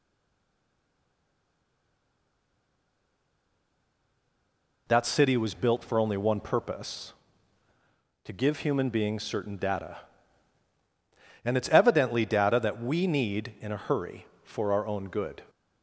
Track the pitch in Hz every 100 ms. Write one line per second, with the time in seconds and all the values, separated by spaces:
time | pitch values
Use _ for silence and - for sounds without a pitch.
0 | _ _ _ _ _ _ _ _ _ _
1 | _ _ _ _ _ _ _ _ _ _
2 | _ _ _ _ _ _ _ _ _ _
3 | _ _ _ _ _ _ _ _ _ _
4 | _ _ _ _ _ _ _ _ - 120
5 | - - 139 127 110 - 123 113 - 113
6 | 110 98 107 104 - 120 - 98 104 -
7 | - - _ _ _ _ _ _ _ _
8 | _ _ - 95 135 151 151 139 131 110
9 | 104 107 - 110 95 101 95 95 80 87
10 | - _ _ _ _ _ _ _ _ _
11 | _ _ - - 117 127 - 156 220 160
12 | 127 117 107 104 101 120 110 117 117 165
13 | 185 147 110 101 107 - 107 104 - 131
14 | 87 - - _ - - 104 101 107 104
15 | 95 104 82 67 - _ _ _